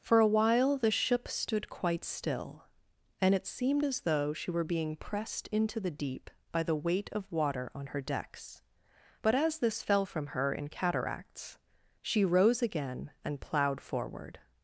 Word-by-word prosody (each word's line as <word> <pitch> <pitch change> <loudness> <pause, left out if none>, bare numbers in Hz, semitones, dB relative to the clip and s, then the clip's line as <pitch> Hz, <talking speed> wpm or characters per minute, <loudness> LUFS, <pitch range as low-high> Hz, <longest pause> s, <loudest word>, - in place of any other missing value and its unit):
For 230 - +6
a 220 - +8
while 230 +6 +5
the 225 -4 +3
ship 245 +2 +2
stood 215 -2 -2
quite 170 -2 -2
still, - - -4 0.6
and 190 +1 +6
it 190 - -2
seemed 280 +3 +1
as 275 -3 0
though 150 -2 +1
she 165 - -5
were 170 -1 0
being 160 -2 -2
pressed 205 +6 -5
into 220 +1 0
the 185 -4 -2
deep 145 -3 -6 0.2
by 165 0 +1
the 160 - +1
weight 170 +6 -1
of 210 -2 -5
water 140 -6 -1
on 140 0 -7
her 145 -1 -4
decks, - - -7 0.6
but 220 +3 +4
as 315 +2 +2
this 225 -2 0
fell 200 -1 +3
from 155 -5 -5
her 140 0 0
in 145 0 -6
cataracts, 175 +2 -3 0.4
she 215 -5 +2
rose 195 +7 +5
again 145 - -3
and 145 -2 -4
ploughed 140 -2 0
forward. - - -6
185 Hz, 170 wpm, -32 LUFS, 150-225 Hz, 0.6 s, a